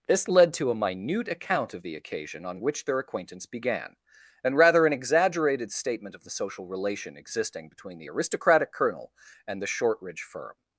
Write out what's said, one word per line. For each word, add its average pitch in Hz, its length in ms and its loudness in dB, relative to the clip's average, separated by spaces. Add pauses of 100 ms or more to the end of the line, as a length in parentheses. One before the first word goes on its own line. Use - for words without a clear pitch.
This 190 200 2
led 180 280 8
to 131 160 0
a 113 40 0
minute 107 520 -2
account 160 460 -2
of 90 100 -12
the 82 120 -8
occasion 78 500 -10
on 92 140 -8
which 139 260 -4
their 131 140 -2
acquaintance 92 460 -10
began, 117 500 -6 (480)
and 135 140 2
rather 165 280 8
an 151 80 4
exaggerated 139 800 2
statement 104 440 -6
of 87 80 -20
the 104 60 -20
social 98 360 -8
relation 95 500 -6
existing 80 540 -6
between 90 300 -16
the 76 100 -12
aristocratic 147 640 2
colonel - 400 -2 (340)
and 98 160 -6
the 98 40 -4
Shortridge 98 560 -2
firm. 67 320 -14 (240)